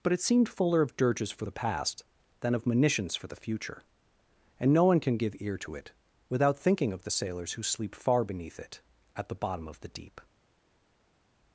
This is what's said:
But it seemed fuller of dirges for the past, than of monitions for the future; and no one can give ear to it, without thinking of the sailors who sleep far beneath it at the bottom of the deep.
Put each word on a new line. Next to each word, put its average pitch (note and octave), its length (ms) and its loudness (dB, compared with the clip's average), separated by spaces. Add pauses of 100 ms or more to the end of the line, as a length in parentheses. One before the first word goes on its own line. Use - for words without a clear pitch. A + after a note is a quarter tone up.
But F3 100 2
it F3+ 80 -2
seemed A#3+ 280 4
fuller E3+ 320 2
of C#3 140 0
dirges A#2+ 360 2
for - 140 -8
the G#2+ 80 -6
past, - 540 -4 (360)
than B2 140 0
of A#2 120 -2
monitions A#2+ 500 2
for - 100 -12
the - 80 -10
future; - 480 -8 (760)
and C3 140 4
no E3+ 120 6
one F3+ 160 6
can B2 160 0
give G#2+ 240 -4
ear G2+ 180 -4
to D#2 160 -10
it, - 160 -12 (380)
without C#3 280 2
thinking E3 360 2
of F2+ 100 -10
the - 80 -8
sailors F2+ 420 -4
who A2+ 100 -8
sleep - 340 -6
far B2 260 2
beneath F2+ 380 -8
it - 200 -16 (360)
at - 100 -8
the - 80 -8
bottom F2+ 320 -6
of D#2+ 140 -14
the E2+ 80 -14
deep. - 320 -14 (1300)